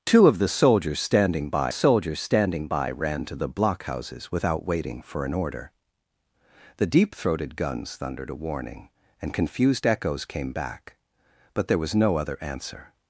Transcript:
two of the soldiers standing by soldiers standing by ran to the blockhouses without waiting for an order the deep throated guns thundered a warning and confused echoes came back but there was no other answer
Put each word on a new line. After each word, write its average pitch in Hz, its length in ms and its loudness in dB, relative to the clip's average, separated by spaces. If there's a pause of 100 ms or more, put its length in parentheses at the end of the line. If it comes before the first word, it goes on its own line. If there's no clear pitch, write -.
two 220 220 10
of 107 120 6
the 95 80 4
soldiers 95 520 4
standing 85 500 2
by 69 240 -2
soldiers 92 500 2
standing 87 480 0
by 71 220 -2
ran 73 360 -4
to 71 100 -10
the 67 140 -4
blockhouses 65 840 -6
without 85 340 -2
waiting 69 360 -4
for 69 240 -6
an 69 80 -4
order 67 380 -6 (1040)
the 104 80 2
deep 120 280 4
throated 80 420 -4
guns 67 400 -6
thundered 65 340 -8
a 69 60 -8
warning 71 540 -8 (300)
and 78 140 -6
confused 123 520 0
echoes 85 400 -2
came 65 260 -6
back 64 440 -10 (580)
but 104 140 -2
there 98 100 2
was 80 180 -2
no 107 220 4
other 71 240 -4
answer - 500 -12 (180)